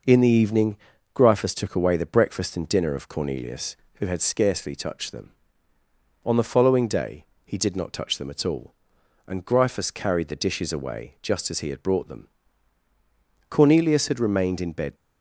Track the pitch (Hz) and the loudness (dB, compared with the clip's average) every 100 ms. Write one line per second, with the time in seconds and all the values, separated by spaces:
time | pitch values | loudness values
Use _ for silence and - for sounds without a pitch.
0 | - 123 123 117 107 110 107 101 _ _ | 6 6 6 4 4 2 0 -4 _ _
1 | _ - 120 104 98 - 104 95 90 85 | _ 4 4 4 -2 -6 -4 0 0 0
2 | 82 117 107 - 90 87 80 101 82 69 | 0 2 2 -2 -6 -6 -2 -2 -2 -6
3 | - - 71 67 60 62 - - _ _ | -8 -6 -6 -6 -8 -10 -12 -14 _ _
4 | 95 87 - - 104 90 - 71 78 - | -6 -2 -2 0 0 0 -6 -8 -10 -8
5 | - - 50 _ _ _ _ _ _ _ | -12 -12 -18 _ _ _ _ _ _ _
6 | _ _ 113 117 113 123 127 127 117 95 | _ _ 0 0 2 4 4 4 0 -2
7 | 58 69 _ _ _ 95 104 92 - - | -4 -12 _ _ _ -4 -2 -2 -8 -8
8 | - - 69 71 92 69 - _ _ _ | -8 -8 -8 -6 -4 -6 -10 _ _ _
9 | _ _ - 95 - 123 127 - - - | _ _ -10 -10 0 2 2 0 -6 -4
10 | 104 87 76 71 95 - 80 78 65 55 | -2 -2 -2 -4 -4 -4 -6 -6 -6 -10
11 | 60 _ - 98 - 87 78 67 92 95 | -12 _ -4 -4 -4 -6 -6 -6 -2 -2
12 | - 58 - _ _ _ _ _ _ _ | -2 -16 -18 _ _ _ _ _ _ _
13 | _ _ _ _ _ - 147 160 165 147 | _ _ _ _ _ 4 6 6 4 0
14 | - 123 110 98 92 90 87 80 73 _ | 0 -2 0 2 0 -2 -6 -4 -8 _
15 | _ _ | _ _